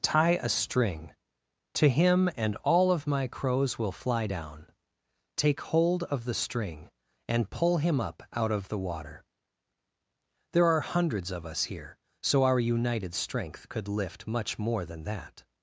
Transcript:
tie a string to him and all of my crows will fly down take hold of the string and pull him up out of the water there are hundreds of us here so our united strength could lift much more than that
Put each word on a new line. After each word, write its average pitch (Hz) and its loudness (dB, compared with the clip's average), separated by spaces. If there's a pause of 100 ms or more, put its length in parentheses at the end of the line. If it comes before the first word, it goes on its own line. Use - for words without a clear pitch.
tie 170 2
a - -2
string 85 0 (640)
to 151 4
him 180 4
and 107 0
all 180 2
of 170 0
my 139 0
crows 131 0
will 107 0
fly 113 -2
down 78 -6 (720)
take 147 2
hold 170 2
of 120 -2
the 120 -2
string 85 -4 (380)
and 117 0
pull 175 2
him 151 2
up - -6 (100)
out 113 0
of 101 -2
the 107 -2
water 80 -6 (1300)
there 175 6
are 160 4
hundreds 120 -2
of 87 -6
us 80 -4
here 76 -10 (220)
so 135 2
our 131 4
united 117 0
strength - -8
could 101 -6
lift 101 -4
much 110 -4
more 107 -2
than 82 -8
that 98 -8 (180)